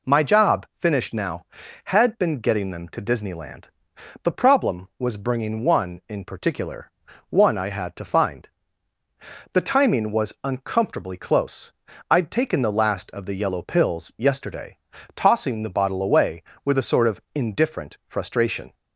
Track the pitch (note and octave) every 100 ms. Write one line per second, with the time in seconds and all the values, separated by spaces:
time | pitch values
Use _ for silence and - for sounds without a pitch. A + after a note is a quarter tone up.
0 | - D3 D3+ G#3+ G3 F#2+ - _ E3+ C#3+
1 | - A2 F#2+ E2+ _ - - - - G3
2 | A#3+ - E3+ C#3+ A#2 G#2+ G2 F2 E2+ -
3 | G2+ A#2+ G#2 E2 C#2+ - - _ _ -
4 | - - - - B3+ C4+ A#2+ F2+ F#2+ _
5 | B2 G#2 G#2+ A#2+ A2 A2 B2+ D#3 F2+ F2+
6 | _ G#2 F#2 F#2 E3+ C#3+ F2 A1+ - _
7 | - - _ E3+ G3+ G#2 F#2+ G2 F2+ -
8 | F#2+ D#3+ A#2 C#2 - _ _ _ _ _
9 | _ _ - - - F#3 F3+ C4+ C4+ C3
10 | G#2+ A2 G#2+ - C3+ C3 - - A2+ -
11 | F2 - - D3 C#2+ - - _ _ -
12 | - F3 E3 A3+ C4 D3+ A#2 G#2 A2 F#2
13 | - G2+ G2 G2 G2+ F2+ - F3 A#2 E2+
14 | - - B2+ C3+ G2+ D#2+ G1+ _ _ -
15 | - - F#3+ A3+ - A2+ G#2+ F#2+ G2 F#2+
16 | G2 D3+ G2 E2 - - - C3+ - C3+
17 | A#2 G2+ _ D3 A#2 G2+ D#3 - D2 -
18 | _ G2+ F2+ B2 A#2 - C2 _ _